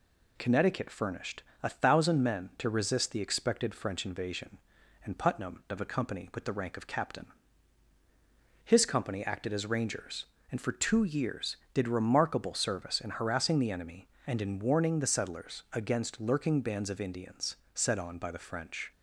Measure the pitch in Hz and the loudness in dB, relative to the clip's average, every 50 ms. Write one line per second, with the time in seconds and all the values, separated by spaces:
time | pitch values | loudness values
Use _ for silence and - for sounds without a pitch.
0 | _ _ _ _ _ _ _ _ - 123 120 135 170 185 185 - - - - - | _ _ _ _ _ _ _ _ 2 4 6 6 6 4 2 0 -10 -10 -4 -4
1 | 113 98 90 - - - - - - - - _ - - - _ - 131 139 160 | -4 -4 -4 -6 -10 -12 -12 -12 -16 -20 -14 _ -6 -6 -2 _ 6 6 6 6
2 | 156 170 165 143 127 123 110 92 92 - - - - 117 107 110 101 - 131 123 | 6 6 4 4 4 2 0 -2 -6 -10 -10 -2 -2 0 0 2 0 2 0 0
3 | - - - 110 98 - - - - 123 110 - - 110 - - - 107 92 - | 0 -2 -2 -6 -4 -2 -4 -2 0 -2 0 0 -2 -4 -4 -4 -6 -4 -4 -4
4 | - 101 90 95 92 92 87 - - - - - _ _ _ _ - _ - _ | -6 -6 -6 -4 -4 -4 -4 -8 -10 -12 -18 -20 _ _ _ _ -20 _ -20 _
5 | - 110 95 - - 175 - - 98 90 - - _ _ 101 92 101 - - - | -10 -10 -8 0 0 0 0 0 -8 -10 -10 -12 _ _ -6 -4 -4 -4 -2 -2
6 | 120 - 104 90 90 92 - 107 - - 101 104 95 85 - - - - - 123 | -2 -2 -6 -8 -8 -10 -12 -8 -6 -4 -4 -4 -6 -6 -8 -12 -10 -6 -4 -4
7 | 107 - - - - - - _ _ _ _ _ _ _ _ _ _ _ _ _ | -4 -4 -8 -14 -14 -16 -20 _ _ _ _ _ _ _ _ _ _ _ _ _
8 | _ _ _ _ _ _ _ _ _ _ _ _ _ - 226 233 226 - - 123 | _ _ _ _ _ _ _ _ _ _ _ _ _ 6 6 6 6 4 2 0
9 | 98 - 98 98 104 - 101 - - 113 104 101 101 104 113 113 113 107 - - | 0 0 -4 -4 -2 -2 -4 -2 -2 -2 -2 -2 0 0 0 0 0 -2 -4 -6
10 | - - - - - _ _ _ _ - - 127 - 131 117 - - - 220 226 | -8 -10 -12 -12 -12 _ _ _ _ -8 -8 -2 -2 -4 -2 0 2 4 4 4
11 | 220 175 147 147 127 101 101 - - - - - _ _ _ 139 123 117 120 117 | 4 2 0 0 -2 -2 -2 -4 -6 -6 -6 -8 _ _ _ 2 2 4 4 4
12 | 110 113 123 143 165 160 - 117 104 92 - - - 113 98 90 - - - - | 6 6 8 6 6 6 2 -2 -2 -2 -4 -2 -2 -2 -2 -4 -4 -4 -4 -4
13 | - 107 - - 117 110 117 127 - - 165 147 127 110 95 87 85 82 85 95 | -4 -6 -4 -2 0 2 2 2 2 4 4 4 4 2 0 -4 -6 -10 -12 -16
14 | - _ _ - - - 123 110 104 98 98 98 104 120 143 165 165 160 165 156 | -18 _ _ -12 -6 -4 -2 -2 -2 -2 -2 -2 0 2 4 4 4 2 2 0
15 | 127 - - - 101 92 85 80 - - - - - _ - 120 107 113 120 117 | 0 0 0 0 -2 -2 -4 -10 -10 -12 -14 -14 -12 _ -6 -4 0 0 0 0
16 | 110 - - - 110 110 131 147 - 170 156 143 117 113 104 101 104 101 98 90 | 0 -4 -6 -4 0 0 0 2 2 2 2 2 2 0 -4 -2 -2 -4 -4 -4
17 | 104 95 90 92 92 - - - - - - _ _ _ _ - - - 113 98 | -4 -6 -6 -8 -12 -14 -10 -8 -8 -8 -8 _ _ _ _ -2 0 0 0 0
18 | 87 87 87 87 - 87 85 85 - - - 85 80 - - - - - _ _ | -2 -6 -6 -6 -6 -6 -6 -8 -10 -8 -8 -8 -8 -8 -10 -10 -10 -10 _ _